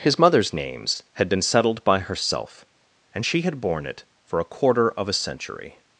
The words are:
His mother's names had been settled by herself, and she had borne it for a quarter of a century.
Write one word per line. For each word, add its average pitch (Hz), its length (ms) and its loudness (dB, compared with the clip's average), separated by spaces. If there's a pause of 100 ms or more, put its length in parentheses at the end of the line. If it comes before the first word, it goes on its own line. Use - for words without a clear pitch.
His 143 160 2
mother's 165 340 6
names 65 520 -6 (100)
had 95 160 0
been 95 140 0
settled 113 400 2
by 95 160 4
herself, - 640 -6 (500)
and 107 100 -4
she 170 180 0
had 160 200 -4
borne 82 240 -2
it - 180 -10 (220)
for 85 140 -2
a 85 40 -2
quarter 120 480 2
of 101 160 -6
a 98 60 -4
century. - 640 -10 (220)